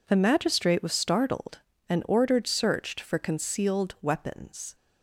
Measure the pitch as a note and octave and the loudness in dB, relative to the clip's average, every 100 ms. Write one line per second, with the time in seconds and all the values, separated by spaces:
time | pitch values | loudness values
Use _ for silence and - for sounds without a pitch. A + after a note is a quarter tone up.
0 | _ G3 G3 D#4 E4+ - F3+ F3 E3+ - | _ 4 4 2 2 0 2 2 0 -4
1 | - F3+ C4 - - - _ _ _ F3 | 0 0 0 -4 -6 -18 _ _ _ -2
2 | - A3 B3+ B3+ - - G#3+ - - - | 2 2 4 2 2 0 0 0 -4 -12
3 | - E3 - D#3 - - G3 G3 F#3 - | -4 -4 -2 -4 -4 -2 0 0 -4 -4
4 | D3 D3+ - - - - - - _ _ | -4 -2 -4 -12 -16 -14 -16 -16 _ _